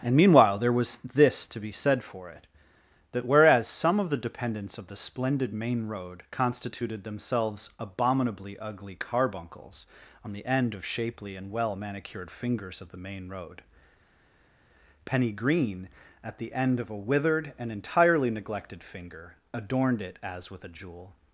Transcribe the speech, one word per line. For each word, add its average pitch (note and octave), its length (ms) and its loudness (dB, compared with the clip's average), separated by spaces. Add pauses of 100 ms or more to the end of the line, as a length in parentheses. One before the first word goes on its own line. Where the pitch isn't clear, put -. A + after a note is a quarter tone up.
And B2 120 2
meanwhile C#3 420 10
there A#2+ 140 2
was A#2+ 260 0
this - 500 4
to - 120 -10
be G#2+ 120 -8
said C3+ 320 0
for F2+ 280 -14
it: D2+ 160 -20 (640)
that B2 160 -4
whereas C#3 400 8
some F3+ 320 2
of F#3+ 100 -2
the D3 80 0
dependents A2+ 640 -6
of G2+ 80 -14
the G2+ 80 -12
splendid B2+ 580 -2
main A2+ 320 -2
road F2+ 460 -8
constituted A#2 720 -4
themselves G#2+ 720 -4
abominably A2+ 800 0
ugly G2+ 380 -10
carbuncles G2 960 -4 (360)
on G#2+ 80 -10
the G2+ 140 -10
end B2 280 0
of F#2+ 120 -10
shapely A2+ 500 -6
and F#2+ 160 -10
well A2 240 0
manicured G2 560 -10
fingers G#2 500 -4
of F2 120 -16
the F2+ 40 -14
main F#2+ 300 -10
road, F2+ 340 -12 (1400)
Penny B2+ 260 2
Green, G#2 580 -2 (360)
at G#2+ 140 -12
the A2+ 140 -8
end B2+ 280 2
of A2 100 -8
a G#2+ 60 -8
withered C#3+ 600 0
and A#2 140 -8
entirely D3 600 4
neglected G2+ 520 -8
finger, E2+ 540 -14 (160)
adorned B2 500 0
it - 220 -10
as F2+ 260 -8
with F#2+ 140 -14
a F#2 40 -12
jewel. F2+ 460 -16 (180)